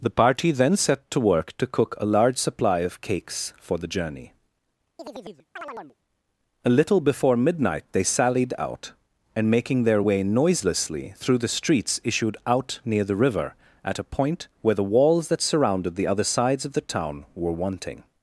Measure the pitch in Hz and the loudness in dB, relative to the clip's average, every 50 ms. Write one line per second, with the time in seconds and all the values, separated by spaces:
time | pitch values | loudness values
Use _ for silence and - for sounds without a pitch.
0 | - 113 - - 117 127 123 - - 170 151 127 127 143 196 - - - 139 - | -4 -2 2 4 4 4 4 2 0 -2 2 2 2 2 2 2 2 0 0 -2
1 | _ _ - 143 117 104 87 80 80 - - - 127 - - - 113 - - - | _ _ -4 2 4 4 4 4 0 -4 -6 -6 -6 -2 0 0 0 0 -2 -6
2 | 104 104 104 104 113 127 127 - - 156 - - 120 104 90 85 87 90 - - | -2 0 2 4 4 2 2 -2 -4 -6 -4 -2 0 0 0 0 -2 -4 -6 -8
3 | - - 101 82 - - - - - - - _ - - 92 82 85 82 - 95 | -6 -6 -6 -6 -6 -10 -10 -10 -10 -10 -12 _ -6 -6 -6 -6 -4 -6 -6 -6
4 | 85 80 71 65 60 - _ _ _ _ _ _ _ _ _ _ _ _ _ - | -6 -6 -8 -12 -16 -20 _ _ _ _ _ _ _ _ _ _ _ _ _ -16
5 | 311 302 233 269 202 170 180 135 156 _ _ 370 339 285 247 220 175 139 - _ | -16 -14 -14 -14 -16 -16 -20 _ _ _ _ -16 -14 -14 -14 -14 -16 -16 -20 _
6 | _ _ _ _ _ _ _ _ _ _ _ _ _ 123 123 131 160 - 208 185 | _ _ _ _ _ _ _ _ _ _ _ _ _ 2 4 4 4 4 2 2
7 | 139 143 131 - - 135 123 120 123 160 180 160 127 95 78 73 _ _ - 95 | 2 0 0 2 2 2 2 4 2 0 0 0 0 -2 -2 -2 _ _ -2 -2
8 | 92 - - - 127 127 123 127 127 127 - - 73 65 - - - - - _ | 0 0 0 2 2 2 2 0 -2 -2 -4 -6 -6 -8 -8 -12 -14 -20 -20 _
9 | _ _ _ _ _ _ _ 113 110 110 113 120 117 - 139 127 117 113 110 104 | _ _ _ _ _ _ _ 0 2 4 2 2 2 0 0 2 4 4 4 4
10 | 101 104 101 98 95 98 107 123 147 175 180 - - 90 78 - - - 80 73 | 4 2 2 2 0 2 2 2 4 2 2 2 0 0 0 0 -4 -6 -6 -10
11 | 67 - 98 - - - 127 120 117 113 - - - - 165 113 - - - - | -10 -12 -14 -6 0 2 2 2 2 -2 -4 -4 0 2 2 2 2 -2 -6 -4
12 | _ 120 - - 120 110 104 - _ - 123 120 131 - - - _ 117 110 104 | _ -4 -2 0 -2 -2 -4 -4 _ 0 0 0 0 -6 -12 -10 _ -2 0 0
13 | 101 98 101 95 123 143 104 87 71 - - _ _ _ _ _ - 95 95 - | 0 0 2 2 2 2 2 -2 -4 -6 -10 _ _ _ _ _ -8 -6 -6 -6
14 | 95 _ - - 135 143 170 - - _ _ _ - 110 104 98 101 98 104 123 | -8 _ -4 -2 -2 -2 -2 -6 -10 _ _ _ 0 0 2 2 0 2 4 4
15 | 139 156 165 170 156 - 165 - - - - 156 135 107 95 92 90 90 82 95 | 6 6 4 2 2 -2 -2 -2 0 0 2 2 2 2 2 0 -2 -4 -2 -2
16 | 92 82 101 98 101 - - 127 120 127 139 135 - 143 - 151 - - - 110 | -2 0 0 0 -2 -2 0 0 0 0 0 -2 -4 -6 -6 -6 -6 -4 -6 -4
17 | 82 76 73 73 - _ _ 90 85 85 85 82 90 98 95 87 - - - - | -4 -4 -8 -10 -14 _ _ -4 -2 -2 -2 -2 -2 -4 -4 -6 -8 -12 -12 -12
18 | - _ _ _ | -18 _ _ _